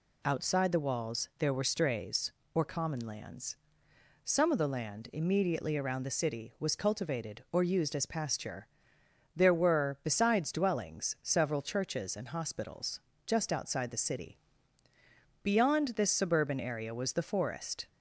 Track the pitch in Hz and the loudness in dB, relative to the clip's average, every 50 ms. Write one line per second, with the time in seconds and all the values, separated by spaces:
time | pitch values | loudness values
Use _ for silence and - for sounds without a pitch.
0 | _ _ _ _ _ 143 143 131 - - - 185 190 185 170 165 143 139 127 120 | _ _ _ _ _ -2 -2 0 -2 0 2 2 2 4 2 2 2 0 -2 -2
1 | 113 113 117 - - - _ _ 151 147 135 127 135 - - - 165 139 120 104 | -2 -4 -4 -6 -8 -8 _ _ 0 0 2 0 0 -2 2 2 2 2 2 -2
2 | - - - - - - _ _ _ _ _ 165 151 - - 170 165 160 147 123 | -4 -4 -4 -4 -4 -4 _ _ _ _ _ 0 0 0 -2 -2 -2 -2 -2 -4
3 | 117 110 107 107 - 95 - - - - - _ _ _ _ _ _ _ _ _ | -6 -6 -8 -10 -12 -14 -12 -10 -10 -10 -12 _ _ _ _ _ _ _ _ _
4 | _ _ _ _ _ - - - 302 339 311 185 156 139 135 127 113 107 101 104 | _ _ _ _ _ -2 2 2 4 4 4 4 2 2 0 -2 -4 -6 -8 -10
5 | 117 - - 156 160 180 196 202 196 175 165 - - 156 151 147 135 135 127 131 | -12 -8 -4 -2 0 2 4 4 4 2 0 0 0 0 0 0 0 -2 -2 -2
6 | 127 135 - - 170 156 123 113 110 110 _ _ 151 156 - - - 208 214 - | -4 -4 -2 0 -2 -2 -2 -4 -10 -12 _ _ -4 -4 -2 2 2 0 2 2
7 | 190 151 139 120 104 107 104 - - _ - 175 180 175 190 185 156 147 - 143 | -2 -2 -2 -4 -4 -8 -10 -12 -12 _ 0 2 2 2 2 2 0 0 -2 -4
8 | - - - 160 156 139 - - - 107 87 95 - _ _ _ _ _ _ _ | -4 -4 -4 -6 -2 -2 -4 -4 -4 -8 -8 -10 -14 _ _ _ _ _ _ _
9 | _ _ _ _ _ _ _ 151 185 185 175 165 175 175 165 151 143 139 139 _ | _ _ _ _ _ _ _ 4 6 6 6 6 4 4 6 4 2 0 -2 _
10 | _ 156 - - 233 233 233 202 151 - - 156 180 190 170 123 92 80 80 82 | _ -2 2 4 4 4 4 2 0 -2 0 2 2 2 2 0 -4 -6 -10 -8
11 | - - - _ _ - - 175 156 139 151 143 - - - 202 190 - - 127 | -6 -6 -6 _ _ 0 4 4 4 4 2 -2 -2 -2 -2 -2 -2 -2 -4 -4
12 | 95 92 - 101 120 117 127 170 165 - - - - - - - - - - - | -4 -4 -6 -8 -8 -6 -6 -4 -4 -4 -4 -6 -6 -6 -8 -8 -8 -8 -8 -8
13 | _ _ _ _ _ - 220 226 208 - 170 - - - - 139 123 120 117 - | _ _ _ _ _ 0 0 0 0 0 -2 -4 -4 -4 -4 -4 -4 -4 -4 -4
14 | - - 135 127 87 - - _ _ _ _ _ _ _ _ _ _ _ _ _ | -2 -2 -4 -4 -6 -12 -14 _ _ _ _ _ _ _ _ _ _ _ _ _
15 | _ _ - _ _ _ _ _ _ 202 202 214 240 277 302 302 294 254 226 - | _ _ -20 _ _ _ _ _ _ 2 4 6 6 6 4 4 2 0 2 2
16 | 208 196 - - 196 170 170 156 151 139 139 135 90 123 120 113 113 113 117 120 | 2 2 2 0 2 4 4 4 4 2 0 -2 -2 -4 -4 -4 -6 -6 -4 -4
17 | 127 131 - 175 165 - - 196 160 117 - - - - - - - _ _ _ | -4 -2 -2 -2 -2 0 0 0 0 0 -2 -6 -8 -10 -10 -10 -10 _ _ _